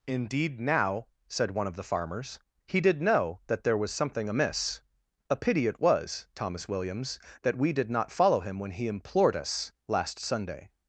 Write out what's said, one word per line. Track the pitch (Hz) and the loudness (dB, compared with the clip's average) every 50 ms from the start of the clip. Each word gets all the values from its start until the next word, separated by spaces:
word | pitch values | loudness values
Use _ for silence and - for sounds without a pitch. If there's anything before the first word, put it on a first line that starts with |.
| _ | _
"Indeed | - 127 127 123 110 131 143 160 165 135 110 | -2 -2 -2 -2 0 0 0 0 -2 -2 -2
now," | 117 139 160 147 104 95 98 110 - _ _ _ _ _ | 0 2 2 2 2 2 0 -2 -6 _ _ _ _ _
said | - - 120 98 | -2 0 0 0
one | 95 104 101 | 0 -2 -2
of | 98 87 | -2 -4
the | 90 95 | -6 -4
farmers; | - 98 87 85 82 87 110 139 - - - _ _ _ _ _ | -2 -2 -2 -2 -4 -6 -8 -8 -10 -14 -16 _ _ _ _ _
"he | - - 185 | -2 -2 4
did | 170 190 170 143 156 | 4 4 2 4 2
know | 208 226 151 92 82 87 - _ | 2 2 2 2 0 -4 -10 _
that | - 117 104 - | -2 -2 0 2
there | 120 113 | 2 2
was | 104 104 98 - | 2 0 -2 -2
something | - 151 139 - 117 107 | -2 -2 -2 -2 -4 -4
amiss. | 104 104 131 151 95 78 - - - - - _ _ _ _ _ _ _ _ _ _ | -2 0 0 0 0 0 -4 -4 -4 -6 -10 _ _ _ _ _ _ _ _ _ _
A | 202 | -2
pity | - - 240 233 160 120 | 0 2 2 2 2 2
it | 110 - - | 0 0 2
was, | - 175 139 80 78 - - - - _ _ | 4 4 4 4 2 -6 -10 -12 -12 _ _
Thomas | - 113 92 90 87 - | -8 -6 -6 -6 -8 -6
Williams, | - 98 92 92 92 92 110 131 131 - - - - - - - | -4 -4 -4 -2 -4 -6 -6 -8 -8 -10 -12 -14 -20 -20 -2 -2
that | 123 117 | 0 2
we | 123 135 165 | 2 0 2
did | 156 139 120 107 | 2 0 -2 0
not | 120 117 110 - | 0 -2 -2 -2
follow | - - 180 202 151 101 | 2 4 4 6 6 4
him | 87 101 95 | 0 -4 -6
when | 98 101 98 | -6 -6 -6
he | 90 101 120 | -4 -4 -4
implored | 113 104 98 - - - 185 196 143 95 | -4 -4 -4 -8 0 2 4 4 4 4
us | 85 69 - - - - - _ _ _ | 0 -4 -4 -6 -6 -6 -10 _ _ _
last | - 107 95 85 - - - | 0 0 0 0 0 -6 -10
Sunday." | - - 131 110 101 87 76 - - - _ _ _ | -4 -4 -2 -2 -2 -6 -8 -10 -12 -20 _ _ _